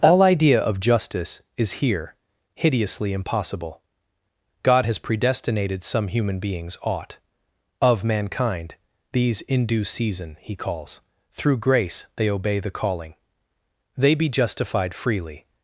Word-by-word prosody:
All 180 +5 +8
idea 160 -7 +6
of 105 -3 -1
justice 115 +2 +1
is 110 -5 +3
here 105 - -2 0.4
hideously 110 - +1
impossible; 95 -4 -4 0.8
God 125 -1 +5
has 115 -1 0
predestinated 110 -5 -1
some 110 -4 +2
human 100 -3 -2
beings 90 -3 -5
ought - - -5 0.6
of 120 -6 +4
mankind. 105 -5 -2 0.4
These 125 -4 +2
"in 130 -3 0
due 110 -2 0
season" 90 -7 0
he 105 - -9
calls; - - -6 0.3
"through 145 -3 +1
grace 115 -7 +2
they 110 -2 +1
obey 100 0 -1
the 105 - -6
calling;" 90 -6 -5 0.8
"they 140 +3 +5
be 160 0 0
justified 100 -7 0
freely... 85 -11 -4
110 Hz, 125 wpm, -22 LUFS, 95-125 Hz, 0.8 s, All